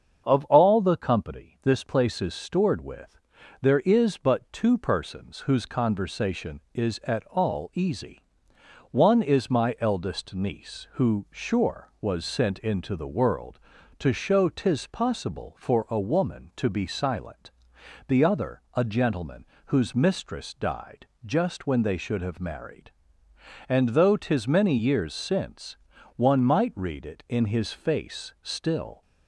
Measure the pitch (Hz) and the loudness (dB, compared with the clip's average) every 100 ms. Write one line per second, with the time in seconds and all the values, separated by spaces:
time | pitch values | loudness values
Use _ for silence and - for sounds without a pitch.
0 | _ _ 117 139 147 143 185 220 185 165 | _ _ 2 2 8 8 8 6 2 0
1 | - 117 - - - _ 135 131 - 139 | 2 0 0 -14 -18 _ 0 0 0 0
2 | 120 - 92 - - 175 208 98 65 64 | 0 -2 -6 -8 -4 0 0 -2 -6 -14
3 | - _ _ _ - - 131 143 180 226 | -18 _ _ _ -20 0 2 4 4 4
4 | 233 - 135 120 _ - 233 247 - 92 | 4 0 0 0 _ -2 2 2 2 -2
5 | - - - - - 131 - - 117 98 | -2 -16 -16 -10 0 0 0 -2 -2 0
6 | 90 - 104 90 85 76 _ - 117 104 | -4 -2 -4 -4 -10 -12 _ -4 -4 -4
7 | - 110 - 185 165 73 85 - 185 113 | -4 -4 -4 -2 -2 -2 -6 -4 -4 -4
8 | - - _ _ _ _ - - _ 117 | -12 -18 _ _ _ _ -20 -20 _ 4
9 | 180 233 180 139 - 123 117 117 113 98 | 6 6 4 2 2 0 0 0 -2 0
10 | 92 - - 92 98 - - - - - | -4 -8 -8 -4 -4 -6 -16 -20 -14 0
11 | 123 104 - - - 233 156 - - _ | 0 0 -4 -14 -2 0 0 -2 -20 _
12 | 107 90 - - 110 95 110 98 85 90 | -4 -4 -4 -2 -2 -2 -4 -4 -4 -8
13 | 71 82 123 71 60 - _ - - - | -6 0 0 0 -8 -20 _ -20 -20 -2
14 | 139 110 - 196 180 - 196 143 - - | -2 -2 2 2 2 0 -2 -2 -6 -4
15 | 247 233 113 - 58 _ - 117 - 110 | -2 -2 -6 -8 -14 _ 0 0 0 -4
16 | 98 170 139 67 71 - 127 101 92 - | 0 0 0 -6 -16 -4 -2 -2 -4 -2
17 | 139 110 113 - - _ _ - - - | -2 -2 -8 -18 -20 _ _ -20 -20 -20
18 | - 127 160 190 80 60 _ - 117 107 | 0 4 4 2 -4 -8 _ -4 0 0
19 | 123 95 80 62 - _ - 139 120 120 | 0 -2 -8 -12 -20 _ -2 0 2 2
20 | 170 185 - 73 - - 90 64 - - | 2 0 -10 -12 -12 -6 -6 -6 -12 -20
21 | - _ 107 143 175 - - 127 - 87 | -20 _ -2 -2 -2 -4 0 2 2 -2
22 | - 104 90 87 90 71 60 - - _ | -2 -4 -4 -6 -8 -8 -14 -18 -20 _
23 | _ _ _ _ - - - 131 123 123 | _ _ _ _ -20 -20 -2 0 2 4
24 | 190 208 - 147 110 170 208 127 117 135 | 4 4 0 -2 2 2 2 2 2 0
25 | 78 - - 190 62 - - - _ - | -2 -8 -4 -4 -4 -12 -20 -20 _ -20
26 | - - 123 139 123 160 240 - 92 71 | -20 0 2 4 4 2 0 -4 -6 -6
27 | 76 80 - 120 107 113 107 - - 135 | -12 -16 -6 -2 0 0 -4 -6 -4 -4
28 | 58 - - _ - - 160 160 67 - | -4 -16 -16 _ -12 -6 -4 -4 -6 -14
29 | _ _ | _ _